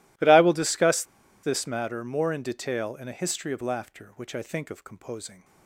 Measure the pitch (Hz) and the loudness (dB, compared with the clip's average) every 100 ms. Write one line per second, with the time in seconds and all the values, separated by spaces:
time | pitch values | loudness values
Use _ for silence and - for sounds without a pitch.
0 | _ _ 151 156 170 160 156 - 170 - | _ _ 8 10 8 2 -2 2 2 2
1 | - _ _ _ 151 131 - 117 117 117 | -6 _ _ _ -4 -4 -4 -6 -6 -8
2 | 120 143 160 151 127 117 - 120 107 135 | -6 -4 -2 -4 -6 -8 -6 -4 -6 -8
3 | 127 113 180 - 156 127 120 120 107 - | -14 -8 -6 -6 -6 -6 -4 -6 -8 -20
4 | 107 - 120 127 113 160 147 104 - 107 | -20 -16 -10 -10 -8 -8 -8 -14 -16 -18
5 | - 113 - 95 _ _ | -12 -12 -14 -20 _ _